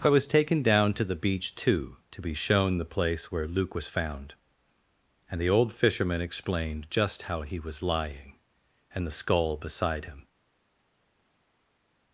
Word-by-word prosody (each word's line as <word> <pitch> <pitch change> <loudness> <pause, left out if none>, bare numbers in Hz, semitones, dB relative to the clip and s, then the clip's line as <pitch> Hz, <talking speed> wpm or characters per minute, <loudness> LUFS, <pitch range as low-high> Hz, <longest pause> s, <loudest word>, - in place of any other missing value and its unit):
I 150 - +7
was 140 -1 +6
taken 150 +1 +3
down 105 -3 +5
to 115 - 0
the 95 -1 -3
beach, 95 +2 -1
too, - - 0
to 95 - -12
be 85 -3 -4
shown 95 +2 +3
the 85 -1 -8
place 85 +3 -1
where 80 -4 -3
Luke 90 +2 -2
was - - -4
found, 75 -4 -5 1.0
and 85 - -4
the 90 - +2
old 110 +3 +4
fisherman 100 -7 +2
explained 80 -3 -3
just 105 0 +1
how 85 -3 -4
he 75 +4 -7
was 80 -1 -9
lying, 75 -5 -3 0.6
and 90 -2 -3
the 75 - -5
skull 80 -3 +1
beside 75 - -3
him. - - -16
90 Hz, 160 wpm, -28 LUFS, 80-105 Hz, 1.0 s, I